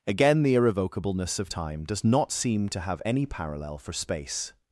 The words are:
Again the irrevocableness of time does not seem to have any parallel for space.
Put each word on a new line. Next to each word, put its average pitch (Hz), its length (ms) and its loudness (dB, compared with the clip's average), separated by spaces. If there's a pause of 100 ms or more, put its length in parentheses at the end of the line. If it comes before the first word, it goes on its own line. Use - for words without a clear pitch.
Again 143 340 4
the 135 140 6
irrevocableness 95 840 2
of 101 120 -6
time 78 360 -6
does 104 200 -4
not 123 280 4
seem 104 380 0
to 101 140 -6
have 90 240 -4
any 135 220 0
parallel 73 500 -8
for 85 160 -10
space. - 600 -6 (180)